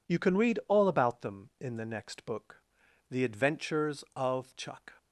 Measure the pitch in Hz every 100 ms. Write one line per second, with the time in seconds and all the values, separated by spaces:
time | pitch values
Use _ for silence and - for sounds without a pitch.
0 | - 170 196 185 233 208 - 202 196 156
1 | 120 - 120 98 98 _ 131 113 113 110
2 | - - - 107 _ - _ _ _ _
3 | _ 127 123 107 135 156 - 156 151 143
4 | - - 131 131 123 - - - - -
5 | _